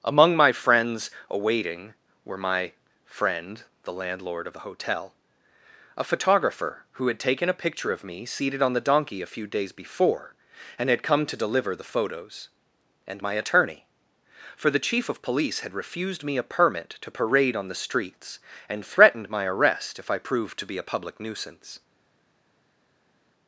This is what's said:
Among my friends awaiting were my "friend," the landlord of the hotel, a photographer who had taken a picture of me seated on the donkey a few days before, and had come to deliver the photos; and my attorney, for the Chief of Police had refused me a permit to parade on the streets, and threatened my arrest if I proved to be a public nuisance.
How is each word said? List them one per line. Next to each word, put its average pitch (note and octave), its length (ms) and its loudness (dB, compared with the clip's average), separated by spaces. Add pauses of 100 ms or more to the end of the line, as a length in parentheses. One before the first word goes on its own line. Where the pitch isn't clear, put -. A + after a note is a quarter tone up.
Among D3+ 320 8
my D3 160 8
friends A#2 600 2 (180)
awaiting G2+ 640 -2 (320)
were F#2+ 140 -8
my F#2 340 -2 (320)
"friend," F#2 580 -4 (200)
the F#2 100 -8
landlord F2+ 540 -6
of E2+ 80 -14
the E2 100 -14
hotel, F#2+ 500 -8 (840)
a - 80 -4
photographer - 880 0
who B2+ 160 -2
had A2 120 0
taken C3 300 0
a - 140 -4
picture - 280 -2
of F2+ 120 -4
me F#2+ 200 -10
seated C3+ 380 -2
on B2+ 100 4
the B2 80 2
donkey C#3 420 2
a - 120 -8
few A2 120 -6
days G2+ 280 -4
before, G2+ 600 0 (420)
and C3 100 0
had B2 160 2
come D3+ 220 2
to C#3+ 100 -8
deliver A2 400 0
the - 160 -14
photos; F2+ 560 -4 (580)
and G2 160 -10
my G2+ 140 -4
attorney, G#2+ 540 0 (680)
for D3+ 140 2
the C#3 160 0
Chief A#3 240 -2
of - 140 -8
Police B2+ 380 -2
had G2 120 -10
refused E3+ 500 -6
me C#3+ 140 -2
a A#2+ 60 -2
permit G#2+ 580 0
to - 80 -12
parade B2+ 460 2
on G2 120 -4
the F#2 80 -8
streets, - 640 -6 (320)
and G#2 160 -6
threatened A#2 440 6
my G#2 160 -2
arrest G2 520 0
if F#2+ 140 -6
I F#2+ 80 0
proved A2+ 400 -4
to G2+ 80 -10
be G2 100 -6
a F2 60 -6
public F2+ 360 -6
nuisance. G2+ 600 -10 (1700)